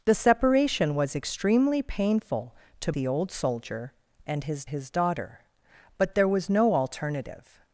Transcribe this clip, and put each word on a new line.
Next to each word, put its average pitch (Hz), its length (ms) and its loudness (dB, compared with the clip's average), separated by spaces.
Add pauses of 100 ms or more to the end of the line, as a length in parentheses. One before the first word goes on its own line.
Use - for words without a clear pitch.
"The 220 100 4
separation 240 800 2
was 143 200 -2
extremely 254 680 2
painful 202 720 -2 (240)
to - 140 -2
the 135 140 -2
old 151 240 -2
soldier 120 640 -6 (340)
and 147 180 -6
his 143 240 -6
his 135 220 -8
daughter, 175 520 -4 (560)
but 190 180 0
there 196 120 4
was 190 220 0
no 208 260 4
alternative. - 840 -6 (120)